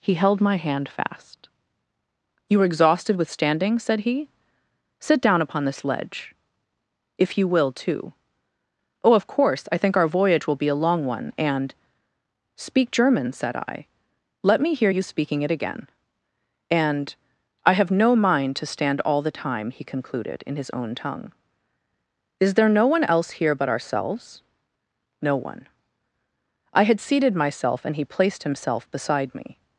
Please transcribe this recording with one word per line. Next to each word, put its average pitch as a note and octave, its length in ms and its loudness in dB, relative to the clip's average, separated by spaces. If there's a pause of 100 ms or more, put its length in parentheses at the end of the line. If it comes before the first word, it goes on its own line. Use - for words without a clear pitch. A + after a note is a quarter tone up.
He F#3+ 140 0
held G3 260 2
my G3+ 160 2
hand C#3+ 320 -4
fast. - 580 -10 (1000)
"You G3+ 140 6
are F#3+ 60 4
exhausted E3+ 480 4
with E3+ 120 0
standing?" D#3+ 480 0
said A3 220 -2
he. B3+ 300 -4 (720)
"Sit - 220 2
down F3+ 220 2
upon C#3+ 220 -4
this C#3 200 -6
ledge." - 480 -6 (880)
"If - 180 0
you G3 100 0
will D#3+ 240 2
too." - 420 -6 (880)
"Oh, A#3 100 6
of G#3 140 2
course. G3+ 440 0
I F3 60 0
think G3 180 0
our F3 120 4
voyage F3+ 400 2
will D3+ 80 0
be D3 120 -2
a D3 160 0
long E3 220 0
one, - 320 -6
and" C#3 380 -2 (800)
"Speak - 340 -2
German," A3+ 420 2
said B2 240 -6
I. - 300 -10 (560)
"Let G3+ 180 4
me E4 140 -2
hear A3+ 160 2
you F#3+ 160 0
speaking - 380 -4
it D3 100 -2
again." A#2+ 380 -6 (800)
"And D3+ 420 0 (520)
I F#3 80 6
have F#3+ 180 2
no A3 240 4
mind D3+ 400 2
to - 180 -8
stand C#3+ 280 -2
all D3 200 0
the D3+ 160 -4
time," A#2 320 -4
he - 140 -12
concluded - 640 -8
in C#3+ 80 -6
his C#3+ 160 -8
own B2 220 -6
tongue. - 400 -10 (1040)
"Is F#3+ 140 2
there A3 160 4
no G#3+ 160 4
one D#4 180 2
else E3 280 0 (100)
here D3+ 140 2
but C#3 140 -2
ourselves?" A#2+ 720 -6 (760)
"No C#3+ 160 0
one." - 320 -12 (1040)
I G3 100 6
had G#3+ 160 4
seated C#4 340 2
myself C#3+ 520 -2
and D#3 100 -4
he D3 80 -4
placed - 400 0
himself C3+ 480 -4
beside C#3 420 -4
me. - 240 -16 (220)